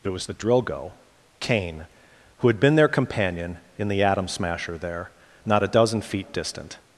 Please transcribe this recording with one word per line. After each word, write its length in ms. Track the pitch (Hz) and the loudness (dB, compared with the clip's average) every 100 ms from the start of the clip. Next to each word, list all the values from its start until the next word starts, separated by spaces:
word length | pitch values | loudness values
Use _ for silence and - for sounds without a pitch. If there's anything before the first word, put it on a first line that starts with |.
It 60 | 98 | -4
was 180 | 92 | -6
the 80 | - | -8
Drilgo, 600 | 98 107 123 107 69 80 - _ _ _ _ | -6 2 2 0 -8 -10 -16 _ _ _ _
Cain, 480 | - 113 90 78 - _ _ _ _ _ | -2 0 -2 -10 -16 _ _ _ _ _
who 80 | 123 | 2
had 120 | 107 | 4
been 160 | 139 | 4
their 120 | 156 151 | 6 4
companion 720 | 151 127 - 95 87 87 85 _ - | 4 -2 -2 -2 -2 -8 -10 _ -6
in 120 | 104 | -2
the 140 | 98 | 2
Atom 240 | 98 98 92 | 2 2 -2
Smasher 500 | - 87 85 - 85 | -4 -4 -4 -8 -10
there, 340 | 90 85 85 _ _ _ | -8 -10 -12 _ _ _
not 180 | 107 104 | 0 2
a 40 | |
dozen 380 | 98 113 113 110 | 4 4 4 0
feet 300 | - 101 95 | -4 -8 -6
distant. 460 | - 80 - 78 - _ | -8 -8 -12 -16 -20 _